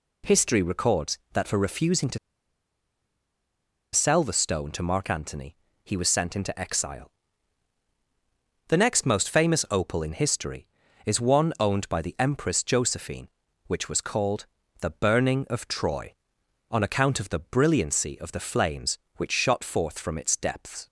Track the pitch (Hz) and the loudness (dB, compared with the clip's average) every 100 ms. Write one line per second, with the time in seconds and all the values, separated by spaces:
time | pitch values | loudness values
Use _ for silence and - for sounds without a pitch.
0 | _ _ - 196 - 110 87 92 120 92 | _ _ 2 4 6 2 2 2 2 2
1 | 71 - _ 107 - 104 98 - 165 180 | 0 -8 _ -4 0 0 0 0 0 2
2 | 131 110 _ _ _ _ _ _ _ _ | 0 -6 _ _ _ _ _ _ _ _
3 | _ _ _ _ _ _ _ _ _ - | _ _ _ _ _ _ _ _ _ 0
4 | - 165 139 - - 82 73 - 87 92 | 2 2 2 -2 0 -2 -2 -4 0 0
5 | - 82 76 76 67 _ _ _ - 95 | 0 -4 -4 -10 -12 _ _ _ -6 -2
6 | 90 - 87 101 92 - 92 - 71 65 | 0 0 0 -4 -6 -6 -6 -4 -6 -10
7 | - _ _ _ _ _ _ _ _ _ | -16 _ _ _ _ _ _ _ _ _
8 | _ _ _ _ _ _ _ 165 233 - | _ _ _ _ _ _ _ 4 4 2
9 | 139 101 - 160 165 160 - 98 87 85 | 2 0 4 4 4 2 2 0 0 -2
10 | 78 80 147 - 71 65 - _ _ _ | -4 -2 0 0 -4 -10 -16 _ _ _
11 | - 107 120 139 160 - 107 98 - 85 | -4 0 4 4 4 2 2 2 0 -2
12 | 85 - 131 143 - 87 - 123 123 - | -4 -2 -2 0 -2 -2 0 0 0 -4
13 | - 64 - _ _ _ _ 90 - 78 | -8 -12 -14 _ _ _ _ -4 -2 -4
14 | - 110 101 101 - _ _ - 85 - | -2 0 0 -2 -8 _ _ -6 -6 0
15 | 104 117 127 131 135 120 - - 90 69 | 2 4 4 0 -2 -6 -6 -2 -2 -2
16 | 55 _ _ _ _ _ _ 113 101 - | -8 _ _ _ _ _ _ -2 0 2
17 | 139 123 98 82 - 123 151 151 76 - | 0 0 -4 -6 -2 2 4 4 0 -2
18 | - - 82 87 - 123 90 71 60 - | -4 -8 -8 -8 -4 0 0 -2 -6 -6
19 | _ - - - - 123 - 104 80 - | _ -8 -2 0 2 0 0 -2 -2 -4
20 | - 80 - - 80 - - - - | -6 -4 -4 -2 -2 -6 -12 -14 -14